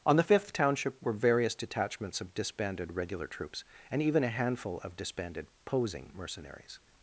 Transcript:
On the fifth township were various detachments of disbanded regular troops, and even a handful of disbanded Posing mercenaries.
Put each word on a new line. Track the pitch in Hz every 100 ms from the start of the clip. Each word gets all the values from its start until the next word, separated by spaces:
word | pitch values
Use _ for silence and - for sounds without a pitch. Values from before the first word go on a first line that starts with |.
On | -
the | 151
fifth | 165 208 -
township | - 143 139 135 -
were | 123
various | 107 120 120 113 -
detachments | 117 113 101 - 98 -
of | 92
disbanded | - 104 - 101 92 85
regular | 87 87 92 78
troops, | - 78 - - - -
and | 131
even | 151 151
a | 123
handful | 113 123 123 101 87
of | 98
disbanded | 87 92 - 87 82 80 _
Posing | - 131 117 78 -
mercenaries. | 95 87 - 69 - - - _ _